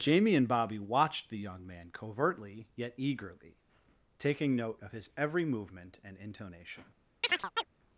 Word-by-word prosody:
Jamie 185 +9 +6
and 130 -7 +6
Bobby 115 -3 +1
watched 135 +10 +2
the 110 - -8
young 95 -3 -11
man 85 -1 -16
covertly 110 - -3
yet 120 0 -7
eagerly, 130 -9 -6 0.6
taking 145 -1 +1
note 115 -2 -3
of 100 -1 -16
his 110 -5 -11
every 150 +5 0
movement 95 - -6
and 100 -2 -16
intonation. 95 -4 -14
110 Hz, 135 wpm, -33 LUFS, 100-140 Hz, 0.6 s, Jamie